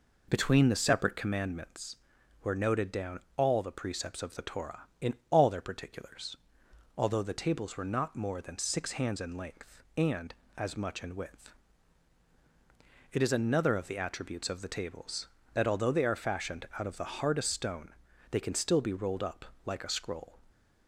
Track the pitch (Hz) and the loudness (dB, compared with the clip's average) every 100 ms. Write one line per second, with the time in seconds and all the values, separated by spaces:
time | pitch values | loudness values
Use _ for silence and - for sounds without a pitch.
0 | _ _ - 123 - 139 135 101 - 107 | _ _ 0 2 6 8 8 6 4 4
1 | - - 107 101 98 85 - - - - | 4 0 0 0 -2 -4 -10 -12 -14 -16
2 | _ _ _ - 104 95 107 110 98 98 | _ _ _ -6 -2 2 4 2 2 -2
3 | 92 90 _ - 135 120 95 - 95 90 | -4 -8 _ 2 4 4 0 -6 -6 -4
4 | 92 - 87 - - 95 78 - - _ | -8 -6 -8 -8 -6 -6 -6 -10 -18 _
5 | 120 - _ 165 131 92 - 92 - - | -4 -4 _ 6 6 4 -6 -8 -10 -14
6 | - - - - _ _ _ - - - | -14 -12 -14 -14 _ _ _ -20 -14 0
7 | 113 107 101 92 165 143 101 - 95 117 | 2 2 -2 -2 -2 -2 -4 -6 -2 -2
8 | 156 127 104 90 - 92 - 165 - - | -2 -4 -4 -4 -8 -6 -4 -2 -4 -4
9 | 123 101 90 87 87 - - - - - | -2 -2 -6 -6 -8 -12 -20 -20 -8 0
10 | 160 98 85 - _ - 104 107 98 - | 0 0 -6 -14 _ -6 -4 -2 -4 -6
11 | 90 92 85 - - - _ _ _ _ | -8 -8 -8 -12 -20 -20 _ _ _ _
12 | _ _ _ _ _ _ _ _ - - | _ _ _ _ _ _ _ _ -20 -20
13 | - 131 127 123 113 143 160 101 - 98 | -6 0 2 4 4 4 4 2 0 -4
14 | 92 - 90 85 - 92 95 - 87 - | -4 -4 -8 -6 -4 -6 -6 -4 -6 -8
15 | - - - _ _ 117 113 101 113 156 | -10 -10 -10 _ _ 2 2 4 4 4
16 | 123 107 120 95 - 85 - - 101 - | 2 0 -2 -2 -4 -8 -10 -6 -6 -4
17 | - - 143 151 - - 113 85 - - | -8 -2 0 2 0 -2 -4 -4 -12 -20
18 | - - - 107 - 92 - 170 117 92 | -20 -20 -4 -2 -2 -4 4 4 4 -2
19 | 101 95 95 - - - - 95 - - | -2 -2 -4 -6 -18 -10 -6 -6 -4 -4
20 | - 82 - - - _ _ _ | -4 -8 -8 -18 -20 _ _ _